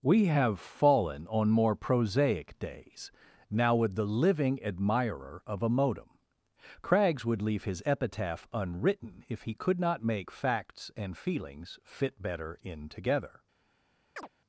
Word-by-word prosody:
We 195 +10 +6
have 135 - +3
fallen 95 - +3
on 110 -1 +2
more 110 -1 +4
prosaic 125 +4 +1
days - - -11 0.4
now; 120 +2 +3
with 115 -4 +1
the 110 - 0
living 135 - +2
admirer 100 - -2
of 105 -3 -6
a 115 - +1
modem 130 0 0 0.6
Craggs 175 - +3
would 115 -3 0
leave 105 -1 -1
his 95 -4 -5
epitaph 125 - -2
unwritten 100 - -2
if 115 -4 -7
he 110 - -5
could 185 +11 -1
not 170 -7 0
make 110 -5 -2
facts - - -3
and 95 -3 -7
feelings 85 - -7
fit 135 -7 -5
better 85 -2 -6
in 75 -5 -11
together. - - -3
110 Hz, 135 wpm, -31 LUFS, 95-135 Hz, 0.6 s, We